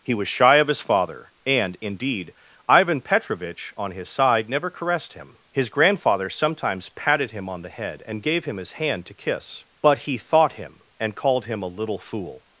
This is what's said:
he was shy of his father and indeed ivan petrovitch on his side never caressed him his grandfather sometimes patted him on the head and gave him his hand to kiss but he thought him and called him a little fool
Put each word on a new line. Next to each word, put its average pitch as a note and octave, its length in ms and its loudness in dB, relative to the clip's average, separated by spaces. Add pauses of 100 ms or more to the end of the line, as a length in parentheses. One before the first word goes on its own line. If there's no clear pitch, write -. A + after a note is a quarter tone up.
he B2+ 100 -2
was G2+ 140 -2
shy C3 300 8
of D3+ 100 6
his D3 140 -2
father F2 500 0 (140)
and G#2+ 360 0
indeed G2+ 520 -6 (340)
ivan E3 340 4
petrovitch F2+ 760 -4
on G2+ 140 -6
his F2+ 180 -10
side A2+ 400 2
never D3 200 -4
caressed F3 440 -4
him C#2+ 240 -20 (140)
his C3 180 -2
grandfather C3+ 600 2
sometimes B2 600 -2
patted D3 420 0
him G2 180 -8
on F2+ 120 -8
the F2 80 -12
head F2 360 -10
and A2 180 -8
gave D#3+ 220 -2
him A#2 120 -6
his F#2 160 -10
hand A#2 340 -4
to - 60 -18
kiss - 520 -8 (160)
but C#3+ 180 6
he C3+ 180 -6
thought D#3 360 2
him D#2 280 -16 (180)
and A2 160 -2
called B2+ 300 0
him A2+ 160 -6
a F#2+ 60 -6
little G2 300 -6
fool E2 480 -10 (160)